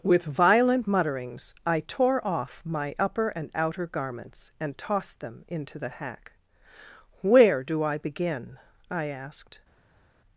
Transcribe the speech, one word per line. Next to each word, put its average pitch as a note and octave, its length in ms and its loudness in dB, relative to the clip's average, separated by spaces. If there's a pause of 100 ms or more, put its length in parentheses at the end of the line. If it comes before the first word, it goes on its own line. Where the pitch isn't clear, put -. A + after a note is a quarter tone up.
With F3+ 200 4
violent A3 640 4
mutterings C3+ 680 -2 (120)
I E3 140 2
tore C4 440 0
off D#3 400 -4
my D3+ 320 -4
upper A3 340 -2
and D#3 220 -8
outer D#3+ 320 -2
garments C3 760 -8
and D3 180 -6
tossed - 440 -4
them A#2 260 -12
into D3+ 320 -8
the B2+ 100 -6
hack. - 440 -12 (880)
"Where G3 420 8
do D#3 180 -2
I D3+ 160 0
begin?" C#3+ 640 -6 (320)
I E3 160 -4
asked. C3 520 -12 (760)